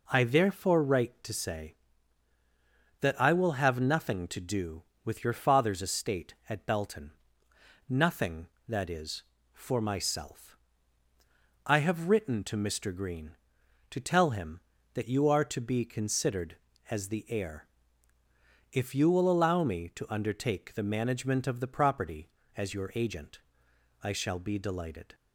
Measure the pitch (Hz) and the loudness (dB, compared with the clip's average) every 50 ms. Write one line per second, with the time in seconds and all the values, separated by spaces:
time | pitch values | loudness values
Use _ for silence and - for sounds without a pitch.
0 | _ - - 127 123 117 127 156 185 202 - - - 190 175 165 147 135 139 127 | _ 2 2 2 4 6 6 4 4 4 0 0 2 4 4 4 6 4 4 4
1 | 120 - _ _ - - 107 - - 98 82 80 78 76 - _ _ _ _ _ | 4 0 _ _ -12 -8 -8 -6 -6 -6 -8 -8 -10 -14 -16 _ _ _ _ _
2 | _ _ _ _ _ _ _ _ _ _ _ _ _ _ _ _ _ _ _ _ | _ _ _ _ _ _ _ _ _ _ _ _ _ _ _ _ _ _ _ _
3 | - 139 131 - 123 143 170 180 185 175 143 127 147 131 123 127 127 131 151 165 | 0 0 2 4 4 4 6 4 2 2 2 4 4 4 4 4 2 2 2 0
4 | - - 110 92 87 87 - 101 90 87 104 98 90 82 80 82 _ _ _ _ | 0 -4 -4 -4 -6 -6 -8 -10 -6 -4 -4 -2 -2 -4 -8 -14 _ _ _ _
5 | _ 117 110 - - 120 117 - - 147 135 135 123 110 98 90 95 90 - - | _ -8 -6 -2 -4 -4 -4 0 4 6 6 6 4 2 -2 -4 -4 -4 -4 -4
6 | - - 104 87 78 - - _ _ - 113 98 _ - 110 104 104 - - - | -4 -4 -4 -4 -6 -12 -20 _ _ -8 -8 -8 _ -2 -2 -2 -2 -4 -8 -14
7 | 73 76 - _ _ _ _ _ _ _ _ _ - - - _ _ - 127 131 | -14 -16 -18 _ _ _ _ _ _ _ _ _ -20 -20 -20 _ _ -2 0 2
8 | 160 170 - - 127 87 80 80 82 - _ _ _ - 113 101 95 87 85 78 | 2 2 0 -2 -4 -4 -4 -8 -14 -16 _ _ _ -4 -2 -2 -2 -4 -6 -8
9 | 78 78 - - _ _ _ _ _ _ _ - - - 135 120 107 107 101 90 | -8 -10 -12 -12 _ _ _ _ _ _ _ -20 -6 -4 -2 -2 0 -2 -2 -2
10 | - - - - 73 - - - - - - _ _ _ _ _ _ _ _ _ | -4 -4 -4 -6 -10 -12 -18 -20 -20 -20 -20 _ _ _ _ _ _ _ _ _
11 | _ _ _ _ _ _ _ _ _ _ _ _ _ - 143 151 143 175 180 165 | _ _ _ _ _ _ _ _ _ _ _ _ _ 2 2 4 4 2 0 -2
12 | 165 175 214 214 - - 120 104 95 - 117 107 101 104 - - - 107 87 90 | 2 2 2 2 4 0 -4 -4 -2 -4 -2 -2 -2 -2 -2 -4 -6 -6 -6 -4
13 | 98 92 85 80 78 78 80 _ _ _ _ _ _ _ _ _ _ _ - 139 | -6 -6 -6 -8 -10 -14 -18 _ _ _ _ _ _ _ _ _ _ _ -10 -10
14 | - - 170 180 180 151 117 101 85 78 80 87 _ _ _ _ _ _ _ 127 | -6 2 4 4 4 4 2 -2 -6 -6 -10 -14 _ _ _ _ _ _ _ -6
15 | 110 110 127 135 147 147 147 147 147 147 - 139 120 117 127 123 113 - - 117 | -4 0 2 4 6 6 6 4 2 0 -4 -6 -4 -2 0 -2 -2 -2 -4 -4
16 | 107 104 - - - 151 98 92 85 78 - _ _ _ _ _ _ - 113 104 | -4 -2 -2 0 0 0 0 -2 -6 -6 -10 _ _ _ _ _ _ -6 -6 -6
17 | 98 98 110 107 - - 117 107 95 80 76 76 - _ _ _ _ _ _ _ | -4 -4 -6 -6 -6 -4 -4 -4 -4 -6 -10 -14 -18 _ _ _ _ _ _ _
18 | _ _ _ _ _ _ _ _ _ _ _ _ _ _ - 131 123 - - 135 | _ _ _ _ _ _ _ _ _ _ _ _ _ _ -4 -4 -4 -2 2 4
19 | 147 170 180 180 180 185 180 170 170 165 175 180 165 123 92 85 85 85 _ - | 4 6 6 4 4 4 4 4 4 4 4 2 2 2 0 -2 -6 -8 _ -12
20 | - - 107 104 101 107 101 - - 131 98 87 _ - - - 104 101 107 107 | -8 -4 -4 -2 -2 -2 -2 -2 -2 -2 -2 -2 _ -10 -6 -4 -2 -2 -2 -2
21 | 113 123 127 123 - 131 131 131 127 139 123 120 127 127 - - 147 139 131 - | 0 -2 -2 -2 -2 0 0 0 0 -2 -4 -4 -6 -8 0 2 2 2 2 0
22 | 95 78 80 78 78 _ _ _ _ _ _ - 101 98 - 101 98 95 - 117 | -6 -6 -6 -12 -14 _ _ _ _ _ _ -6 -6 -4 -4 -6 -6 -4 -2 -2
23 | 117 110 - 80 73 - - - _ _ _ _ _ _ _ _ _ _ _ _ | -2 -2 -4 -8 -12 -14 -20 -20 _ _ _ _ _ _ _ _ _ _ _ _
24 | - 104 98 - - 107 90 90 90 104 104 101 95 104 92 90 85 82 78 82 | -6 -4 -4 -4 -4 -4 -4 -4 -4 -4 -4 -4 -4 -4 -6 -4 -6 -8 -10 -14
25 | - _ - _ _ _ | -18 _ -20 _ _ _